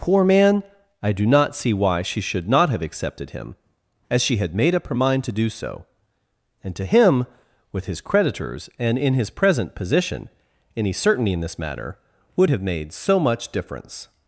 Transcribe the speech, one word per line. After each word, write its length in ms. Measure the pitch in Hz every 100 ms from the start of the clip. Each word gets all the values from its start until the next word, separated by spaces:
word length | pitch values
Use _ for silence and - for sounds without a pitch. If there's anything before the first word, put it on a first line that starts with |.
Poor 220 | - 196
man! 400 | 185 196 202 202 196 _ _ _
I 80 | 107
do 160 | 101 107
not 280 | 143 147
see 180 | - 127
why 280 | 101 98 87
she 200 | 92 -
should 280 | - 95 85
not 220 | 135 170
have 100 | 104
accepted 480 | 78 - 78 - 71
him, 260 | 64 57 - _ _ _ _ _
as 140 | 123
she 140 | - 110
had 180 | 92
made 180 | 92 147
up 140 | 175 -
her 80 |
mind 280 | 127 135 131
to 60 | 127
do 160 | 104 113
so. 380 | - 58 50 - _ _ _ _ _ _ _
And 120 | 98
to 100 | 87
him, 420 | 92 233 214 127 123 _ _ _ _
with 140 | 98
his 160 | 95 82
creditors, 680 | - 202 170 - 62 64 - -
and 180 | 117 123
in 160 | 143
his 160 | 131 107
present 460 | - 196 143 87
position, 540 | - 92 160 175 65 - _ _ _ _
any 160 | - 104
certainty 420 | 87 208 165 107
in 80 | 87
this 180 | 82 -
matter 400 | 78 62 58 - _ _ _
would 140 | - 185
have 160 | 110
made 300 | 95 85 78
so 260 | - - 196
much 320 | 143 117 -
difference! 580 | 101 - 62 - - - _